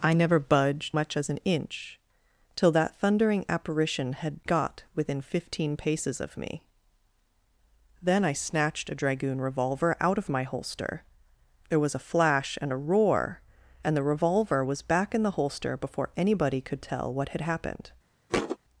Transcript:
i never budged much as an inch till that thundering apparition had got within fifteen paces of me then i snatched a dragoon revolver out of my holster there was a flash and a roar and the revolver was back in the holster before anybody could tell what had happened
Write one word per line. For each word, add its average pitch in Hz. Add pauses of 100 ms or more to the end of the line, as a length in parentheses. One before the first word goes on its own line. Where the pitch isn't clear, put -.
i 165
never 170
budged 143
much 151
as 147
an 143
inch - (560)
till 170
that 160
thundering 208
apparition 156
had 151
got - (100)
within 147
fifteen 151
paces 151
of -
me - (1300)
then 185
i 147
snatched -
a 143
dragoon 135
revolver 135
out 190
of 202
my 131
holster - (640)
there 160
was 147
a -
flash 151
and 139
a 135
roar 170 (400)
and 156
the 139
revolver 151
was 139
back 185
in 220
the 202
holster 139
before -
anybody 165
could 135
tell 127
what 139
had 160
happened - (880)